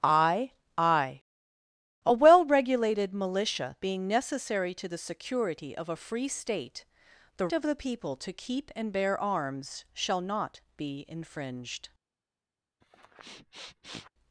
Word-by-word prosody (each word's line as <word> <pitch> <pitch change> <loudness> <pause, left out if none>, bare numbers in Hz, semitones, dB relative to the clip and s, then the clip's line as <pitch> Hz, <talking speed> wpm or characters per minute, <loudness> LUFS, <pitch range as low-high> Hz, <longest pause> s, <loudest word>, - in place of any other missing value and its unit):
I 165 - +4 0.3
I 150 -5 +3 0.9
A 235 - +8
well 320 +8 +11
regulated 245 - +2
militia, 195 +1 -2
being 190 0 -3
necessary 225 - -1
to 185 +1 -9
the 170 -2 -8
security 170 - -5
of 165 +1 -8
a 165 - -3
free 230 +10 -5
State, 280 - -5 0.5
the - - 0
of 325 -2 +1
the 300 -1 0
people 230 - -6
to 185 +7 -10
keep 260 +7 -6
and 220 -2 -5
bear 195 0 0
arms, 140 -9 -4
shall 190 -3 -1
not 205 +3 -5 0.2
be 145 -1 -8
infringed. 140 -7 -10
195 Hz, 115 wpm, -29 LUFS, 165-240 Hz, 0.9 s, well